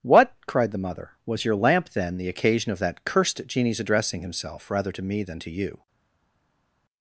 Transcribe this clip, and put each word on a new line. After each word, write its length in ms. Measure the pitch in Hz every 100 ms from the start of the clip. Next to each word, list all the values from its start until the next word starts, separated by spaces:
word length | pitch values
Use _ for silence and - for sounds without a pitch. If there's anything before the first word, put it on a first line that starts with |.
"What!" 300 | 120 180 254 - -
cried 240 | 131 113
the 80 | 104
mother, 320 | 92 85 - _ -
"was 180 | 110
your 100 | 117
lamp, 360 | 104 117 175 -
then, 260 | - 87
the 140 | 90 90
occasion 420 | - 113 117 117
of 80 | 92
that 240 | 90 -
cursed 420 | - 190 185 - 82
genie's 340 | 131 120 110
addressing 400 | 104 107 110 87
himself 500 | 90 82 80 80 -
rather 220 | 101 95
to 80 | 92
me 220 | 95 104
than 180 | 92 82
to 100 | 85
you? 300 | 85 95 - _ _ _ _ _ _ _ _ _ _ _ _